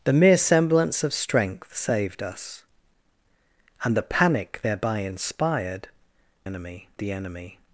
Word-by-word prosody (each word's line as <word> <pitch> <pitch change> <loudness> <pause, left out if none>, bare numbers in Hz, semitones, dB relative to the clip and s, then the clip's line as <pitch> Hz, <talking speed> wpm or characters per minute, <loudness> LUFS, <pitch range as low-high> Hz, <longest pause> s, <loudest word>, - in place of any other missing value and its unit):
The 130 - +2
mere 180 +5 +8
semblance 165 -2 +3
of 150 -2 -1
strength 105 -11 -2
saved 105 -6 -2
us, - - -10 1.2
and 115 -2 0
the - - +2
panic 160 - +1
thereby 110 -1 -2
inspired 95 - -4 0.5
enemy 90 -1 -12
the 100 -2 -6
enemy. 90 -1 -11
105 Hz, 115 wpm, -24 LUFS, 95-155 Hz, 1.2 s, mere